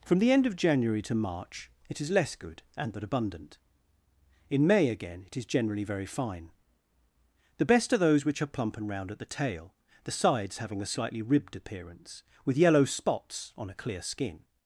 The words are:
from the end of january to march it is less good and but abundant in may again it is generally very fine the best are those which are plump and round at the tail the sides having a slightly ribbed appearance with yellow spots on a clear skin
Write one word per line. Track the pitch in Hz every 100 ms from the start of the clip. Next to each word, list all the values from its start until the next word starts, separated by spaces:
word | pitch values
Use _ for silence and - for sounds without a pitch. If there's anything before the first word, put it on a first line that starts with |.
from | - 180
the | 233
end | 269
of | 254
january | 180 175 139 113 107
to | 104
march | 113 104 87 101 - - _ _
it | 143
is | 147
less | 196 147
good | - 85 - _
and | - 147
but | 104
abundant | 101 131 107 85 76 - _ _ _ _ _ _ _ _ _
in | 139 156
may | 208 139
again | 104 87 87 95
it | 131
is |
generally | 113 135 110 104
very | 101 98 95
fine | - 123 87 82 _ _ _ _ _ _ _ _ _ _ _
the | 156
best | 240 -
are | 233
those | 165 147
which | 147 143
are | 147
plump | - 110 -
and | 107
round | 98 92
at | -
the |
tail | - - 139 85 85 _ _ _
the | -
sides | - 190 127 98 -
having | 113 101
a | 101
slightly | - 113 113
ribbed | 110 143 -
appearance | 92 - 95 85 85 - - _ _
with | - 135
yellow | 170 151
spots | 139 - - 117 _ - -
on | - 98
a |
clear | 95 123 90
skin | - - 127 78 _ _